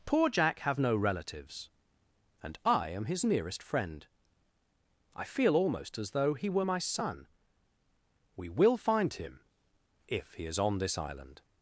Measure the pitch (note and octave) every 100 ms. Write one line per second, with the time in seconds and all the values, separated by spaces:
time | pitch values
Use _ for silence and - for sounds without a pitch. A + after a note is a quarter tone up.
0 | - D4+ D#4+ F#3 D#3+ - D3 C3+ C3 A2
1 | G2+ F2+ F2 D2+ C2+ - - _ _ _
2 | _ _ _ _ D#2+ D#2+ A3+ A3 D#2+ F#2
3 | G#2+ F3+ A#3+ D3 E2 - - C3+ F#2 D2+
4 | - _ _ _ _ _ _ _ _ _
5 | _ - G3 - A#3+ D#3 F#3+ F#2 - -
6 | G#2 C#3 C#3+ C#3 G3+ F#3 F#3+ F3+ - -
7 | F3 C#2+ - _ _ _ _ _ _ _
8 | _ _ _ - F2 F#2 G#3 B3 - A3
9 | F#3 - D#2 B1+ _ _ _ _ _ _
10 | _ G#2+ - - D#2+ E2+ G#2 G2+ F#2 -
11 | D2 C#2 C2 C2+ _ _